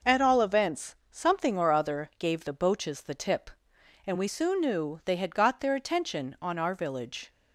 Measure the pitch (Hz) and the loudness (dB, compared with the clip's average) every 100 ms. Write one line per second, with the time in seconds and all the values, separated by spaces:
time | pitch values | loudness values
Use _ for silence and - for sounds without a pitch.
0 | 247 262 269 254 208 208 196 143 - _ | 4 4 6 6 4 2 2 -4 -12 _
1 | _ - - 381 294 185 170 151 151 143 | _ -2 0 2 0 2 4 4 2 -4
2 | 151 _ 170 165 - 143 180 208 - 143 | -6 _ -2 -2 -4 0 0 0 -4 -8
3 | - 143 - 180 - - _ _ _ _ | -10 -8 -2 -2 -4 -20 _ _ _ _
4 | - 180 196 - 330 381 302 185 151 160 | -6 -4 -4 -2 -2 0 0 -2 -4 -6
5 | - 180 185 - 220 - 277 269 - 349 | -4 -2 -2 2 0 2 -4 -4 -2 -4
6 | 339 156 131 - 170 170 165 185 160 131 | -2 -6 -6 -8 -8 -4 -4 -2 -6 -6
7 | 120 - - _ _ | -8 -12 -16 _ _